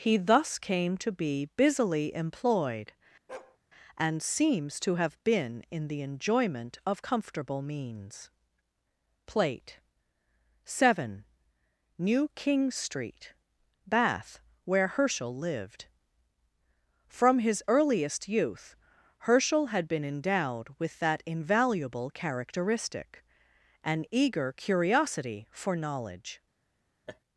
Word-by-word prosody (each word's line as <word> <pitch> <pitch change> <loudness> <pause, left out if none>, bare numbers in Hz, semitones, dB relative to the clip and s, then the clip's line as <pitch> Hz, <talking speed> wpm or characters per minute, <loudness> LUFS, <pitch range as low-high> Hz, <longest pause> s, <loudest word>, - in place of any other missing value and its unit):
He 220 -1 +4
thus 230 - +4
came 180 -1 -1
to 225 +4 -3
be 145 -5 -3
busily 245 - +3
employed, 160 - -1 1.0
and 160 0 -1
seems 250 - +1
to 185 - +3
have 165 -3 -1
been 140 - +1
in 155 -3 -6
the 145 -1 -5
enjoyment 140 - -1
of 195 -1 -2
comfortable 155 - -4
means. 120 -8 -10 1.0
PLATE: - - -2 0.9
seven, 120 - +3 0.7
NEW 235 - +2
KING 275 -2 +1
STREET, - - -6 0.5
BATH, - - +1 0.2
WHERE 190 +1 +3
HERSCHEL 185 - 0
LIVED. 125 - -7 1.2
From 255 +1 +5
his 225 -4 +1
earliest 225 - +3
youth 220 +2 -2 0.4
Herschel 275 +5 +4
had 185 -8 -1
been 160 -2 -2
endowed 140 -4 -2
with 165 -1 -4
that 155 -2 +1
invaluable 165 - 0
characteristic, 175 - -4 0.6
an 155 0 -1
eager 235 - +1
curiosity 175 - +1
for 190 -3 -3
knowledge. 130 - -7
170 Hz, 95 wpm, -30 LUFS, 140-230 Hz, 1.2 s, From